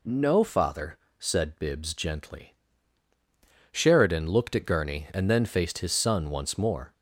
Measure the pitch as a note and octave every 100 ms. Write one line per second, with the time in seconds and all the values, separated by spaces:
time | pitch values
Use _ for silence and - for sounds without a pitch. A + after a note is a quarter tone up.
0 | A2+ C3 C#3+ F#3 - - D2+ D2+ D#2 -
1 | _ _ - F#2 D2+ - D#2 C#2+ D#2+ -
2 | E2 D#2 - - - _ _ _ _ _
3 | _ _ _ _ _ _ _ - D3+ E3
4 | G2+ D#2+ D#2 G#2+ A#2+ A#2 - E2+ D2+ D2
5 | D#2 F#2+ F#2+ A#2 A2+ F#2 E2 - F2+ -
6 | A#2 G2+ D2+ C#2+ D2 - A2 D2+ - _